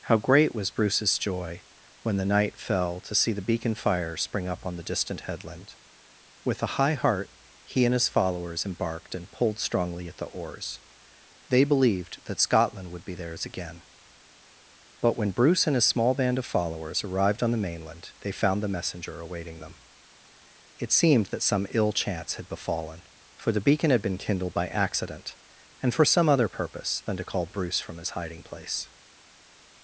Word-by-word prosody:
How 115 - +5
great 135 +6 +5
was 100 -3 -2
Bruce's 105 -1 +3
joy 90 -3 -4 0.4
when 110 -4 -1
the 95 - -1
night 105 +1 +2
fell 90 -1 -1
to - - -10
see 115 +2 +4
the 100 - -5
beacon 115 +3 0
fire 90 -6 -1
spring 95 +1 -2
up 90 - -6
on 90 -1 -5
the 85 - -9
distant - - -2
headland! - - -10 0.7
With - - -2
a - - -2
high 140 +3 +3
heart 120 -8 0 0.3
he 125 - +2
and 120 - +3
his 125 -1 +4
followers 90 -2 0
embarked 85 -3 -6
and 90 +1 -9
pulled 110 -3 -1
strongly 90 -3 -2
at 85 - -14
the - - -6
oars. - - -8 0.7
They 130 +1 +6
believed 130 - +2
that - - -7
Scotland 95 -2 +3
would 90 -1 -12
be 90 - -7
theirs 85 -2 -7
again. 85 -1 -10 1.2
But 120 -1 +3
when 105 -4 -1
Bruce 155 - +5
and 145 - +3
his 120 -3 +6
small 120 +2 +4
band 125 -2 +1
of 125 - -5
followers 80 -2 -2
arrived 100 +2 +1
on 115 - +2
the 120 - 0
mainland 85 -4 -7
they 100 - -4
found 95 +1 +1
the - - -1
messenger 85 -3 -5
awaiting 85 -1 -10
them. 80 - -16 1.0
It - - -5
seemed 140 - +6
that - - -4
some 100 -1 +2
ill 110 -2 +3
chance 95 -4 -2
had - - -11
befallen, 80 +1 -6 0.3
for - - 0
the 105 -1 -1
beacon 150 - +4
had 120 -4 +5
been 95 -2 -2
kindled 95 -3 -3
by - - -1
accident - - -2 0.5
and 125 -2 +2
for 155 +6 +6
some 170 +1 +6
other 130 -6 +5
purpose - - -4
than 95 - -3
to 95 - -6
call 90 -3 -3
Bruce 90 -1 -2
from 85 - -11
his 85 +2 -5
hiding 85 0 -8
place. - - -6
95 Hz, 185 wpm, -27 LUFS, 85-115 Hz, 1.2 s, They